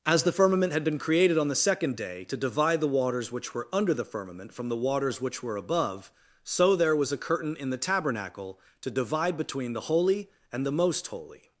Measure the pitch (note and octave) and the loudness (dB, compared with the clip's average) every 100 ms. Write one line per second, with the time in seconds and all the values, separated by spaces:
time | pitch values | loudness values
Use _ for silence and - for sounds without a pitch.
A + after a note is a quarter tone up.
0 | - D#3+ F3 E3+ F#3+ F#3+ F#3 D3+ D#3 D3+ | 4 4 4 4 4 6 2 2 0 -2
1 | - E3 F#3 D#3+ D3 C3+ G3 F#3+ D3 A#2 | 2 4 4 4 2 2 2 2 -2 -2
2 | G2 F2+ F#2+ B2 B2+ A2+ D#3 E3 D3 C3+ | -6 -8 -8 -4 -2 0 2 2 2 2
3 | B2+ B2 A2+ A#2+ - A#2+ A#2 G3 G3+ B2+ | 0 -2 -4 -8 -6 -8 -2 0 2 0
4 | G#2+ G#2+ F#2+ F2+ G2+ - A#2+ A#2 B2+ C#3 | -2 -6 -8 -12 -14 -8 -4 -2 0 0
5 | C3+ - B2+ - B2 G#2 G#2 E3+ A#2+ F#2+ | 0 -2 -6 -6 -6 -6 -2 0 0 -4
6 | - _ _ _ - - F3+ F#3 D#3+ D3+ | -14 _ _ _ -8 2 4 6 4 2
7 | C3+ C#3+ - E3 D#3 D#3 C3+ B2+ - F#3+ | 0 -2 -2 -2 -2 -4 -4 -2 0 0
8 | D#3 A2+ F#2+ - F#2+ - _ _ C3 A#2 | 0 -2 -6 -8 -12 -12 _ _ -4 -2
9 | A2+ D#3 F3 D#3 D#3 C#3 B2 A2+ - E3 | -2 0 0 -2 -4 -4 -4 -6 0 2
10 | F3+ G3+ G3 _ _ B2 C#3 D3 F3+ D3 | 2 0 -4 _ _ -4 -2 2 2 0
11 | - F#2+ D2+ C#2+ _ _ | -6 -12 -12 -18 _ _